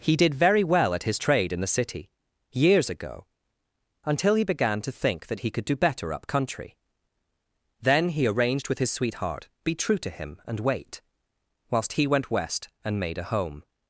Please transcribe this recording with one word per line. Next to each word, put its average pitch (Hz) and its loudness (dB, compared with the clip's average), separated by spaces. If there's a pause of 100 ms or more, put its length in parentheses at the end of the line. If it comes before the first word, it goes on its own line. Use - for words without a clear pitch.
He 160 2
did 165 4
very 185 4
well 156 4
at 87 -2
his 110 0
trade 104 2
in 87 -2
the 95 0
city, - -4 (420)
years 165 4
ago, 69 -10 (800)
until 151 2
he 220 2
began 120 0
to 131 -6
think 104 -2
that 110 -6
he 113 -2
could 110 -4
do 143 0
better 135 0
up 73 -8
country. - -4 (1040)
Then 143 4
he 147 0
arranged 120 0
with 143 -2
his 127 0
sweetheart - -4 (140)
be 165 -2
true 202 0
to - -6
him 73 -12
and 113 -4
wait 113 -4 (680)
whilst 113 -2
he 147 2
went 139 0
west 92 -4 (160)
and 104 -2
made 85 -4
a 87 -8
home. 82 -4 (280)